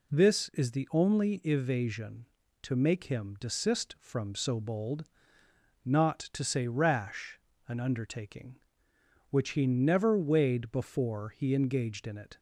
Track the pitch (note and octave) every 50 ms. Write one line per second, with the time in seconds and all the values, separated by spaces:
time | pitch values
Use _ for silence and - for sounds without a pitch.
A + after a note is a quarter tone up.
0 | _ _ D3 C#3+ F#3 G#3 G#3+ - - - - - C3+ A#2+ A#2 C3+ C3+ - - D#3
1 | F3+ G3 G#3+ G#3+ G#3 G#3 G#3 - - D#3+ D3+ C#3 B2+ B2 C3 B2 A#2+ A#2 G2+ A2
2 | A2 G#2 G#2+ A2+ A#2 _ _ _ _ _ _ _ - - C3+ B2 C3+ D#3 F3+ F3+
3 | - - C3+ A2+ G#2 G2 G2+ - - A#2 - - - G#3+ A#3 - - _ - _
4 | _ - - B2 G#2 G2+ G2+ - - C#3 B2 A2+ G#2 A2+ A2+ G#2+ G#2+ A#2 C#3+ D#3
5 | D#3 _ _ _ _ _ _ _ _ _ _ _ _ _ _ _ _ B2 C3+ D#3
6 | D#3+ D#3+ - - - - - - C#3 - - C#3 B2 A#2+ A#2+ C3+ D#3+ E3 C#3 A#2
7 | G2+ G2 - - - - - _ _ _ _ _ _ - B2+ A#2 A#2+ C3 B2 A2+
8 | A2 - - A#2+ G#2 - - - - B2 B2+ - _ _ _ _ _ _ _ _
9 | _ _ _ _ _ _ - C#3 C3 - - D#3 C3+ B2+ B2+ B2 C3 D3+ F3 F#3+
10 | G3+ A3+ A3 G3+ E3 C#3+ D#3 D#3+ D3 C3 B2 B2 A2+ A2+ - C3 A#2 - - C#3
11 | B2+ A#2 A2 G#2 G#2 G#2+ - _ C#3+ C3 C3+ C#3 C#3 B2+ C3+ C3 A#2+ A2 G2+ -
12 | - A#2 G#2 G#2 G2+ _ - _